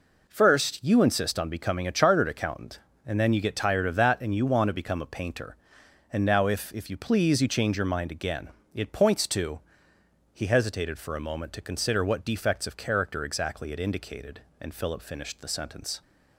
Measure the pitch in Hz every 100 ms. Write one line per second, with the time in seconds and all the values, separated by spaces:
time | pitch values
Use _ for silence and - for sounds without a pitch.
0 | _ _ _ - 214 143 - - 139 233
1 | 147 - 92 - 82 82 - 90 90 -
2 | 160 190 85 - 82 - 60 - _ _
3 | - 104 113 110 101 - 104 95 92 85
4 | 120 - 113 101 131 123 107 92 - 87
5 | 73 - 90 - - - _ - - _
6 | _ 104 101 101 98 104 - 107 - 95
7 | - 220 170 139 127 - 107 98 95 90
8 | 85 80 92 80 50 - _ - 104 -
9 | 214 202 - 101 80 76 _ _ _ _
10 | _ _ _ - 98 123 110 98 82 78
11 | - 76 78 80 80 - - 92 - 107
12 | 92 104 - 110 107 95 - - - 104
13 | 92 80 73 - 80 - 76 73 95 98
14 | - - 71 71 _ _ 80 - 87 80
15 | - 76 71 - 73 - 73 - - -
16 | _ _ _